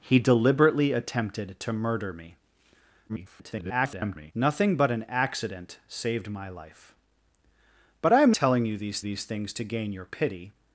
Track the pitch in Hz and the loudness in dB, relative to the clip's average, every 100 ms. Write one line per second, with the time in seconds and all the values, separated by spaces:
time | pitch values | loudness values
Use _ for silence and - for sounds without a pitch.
0 | - 131 117 120 120 131 151 143 143 123 | 4 4 6 6 6 6 4 4 0 0
1 | - 120 107 - 98 95 - 110 113 113 | -2 -4 -4 -6 -10 -8 -6 -4 -2 -4
2 | 98 82 82 - _ _ _ _ _ _ | -6 -10 -16 -20 _ _ _ _ _ _
3 | _ 110 95 - - 107 87 123 131 95 | _ -12 -12 -20 -12 -10 -4 -2 -2 -4
4 | 104 80 76 110 135 147 202 156 139 113 | -8 -8 -10 0 0 2 0 4 2 0
5 | 107 127 135 - 110 92 90 - _ - | -4 -2 -2 -2 -8 -8 -14 -20 _ -8
6 | 117 117 101 101 95 90 78 - - _ | -4 -4 -6 -10 -10 -14 -16 -20 -20 _
7 | _ _ _ _ _ _ _ _ _ _ | _ _ _ _ _ _ _ _ _ _
8 | 160 240 294 214 135 123 113 104 104 101 | 4 6 6 6 4 4 2 -2 -6 -6
9 | 104 101 - 107 104 - 107 113 104 95 | -6 -8 -6 -6 -6 -6 -6 -4 -4 -8
10 | 92 - 147 92 92 _ _ | -10 -4 -4 -4 -14 _ _